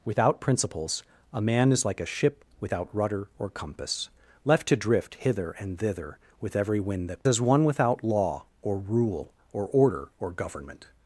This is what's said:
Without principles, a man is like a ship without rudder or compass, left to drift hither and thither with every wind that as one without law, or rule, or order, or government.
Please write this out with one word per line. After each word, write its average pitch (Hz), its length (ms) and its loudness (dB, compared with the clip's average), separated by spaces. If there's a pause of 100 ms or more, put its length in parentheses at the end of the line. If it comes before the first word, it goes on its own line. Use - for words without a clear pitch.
Without 117 380 2
principles, - 640 -2 (280)
a 107 100 -6
man 117 300 4
is 127 140 2
like 98 140 -4
a 85 60 -4
ship - 380 -2 (160)
without 92 340 -4
rudder 104 440 -2
or 101 120 -6
compass, - 600 -8 (340)
left 151 240 2
to - 80 4
drift 107 440 0
hither 95 400 -2
and 95 180 -8
thither 90 400 -6 (220)
with 104 160 -8
every 104 240 0
wind 95 300 -4
that 87 160 -14
as 117 140 2
one 131 240 6
without 143 400 2
law, 98 400 0 (160)
or 101 180 -2
rule, 98 540 -2 (200)
or 101 140 -4
order, 101 440 2 (100)
or 92 120 -6
government. 78 560 -10 (180)